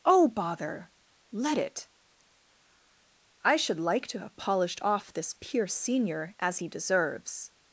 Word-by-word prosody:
"Oh, 360 Hz, -2 st, +9 dB
bother! 200 Hz, -, -5 dB, 0.4 s
let 280 Hz, +8 st, 0 dB
it. -, -, -4 dB, 1.5 s
I 290 Hz, -, +7 dB
should 280 Hz, -, +1 dB
like 205 Hz, +12 st, +1 dB
to 235 Hz, -, -5 dB
have -, -, -14 dB
polished 185 Hz, -2 st, 0 dB
off 205 Hz, 0 st, 0 dB
this 160 Hz, 0 st, -3 dB
Pierce 220 Hz, -8 st, -1 dB
senior 205 Hz, -9 st, 0 dB
as 180 Hz, 0 st, +1 dB
he 175 Hz, -2 st, -2 dB
deserves. 185 Hz, +1 st, -1 dB
205 Hz, 130 wpm, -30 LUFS, 175-250 Hz, 1.5 s, Oh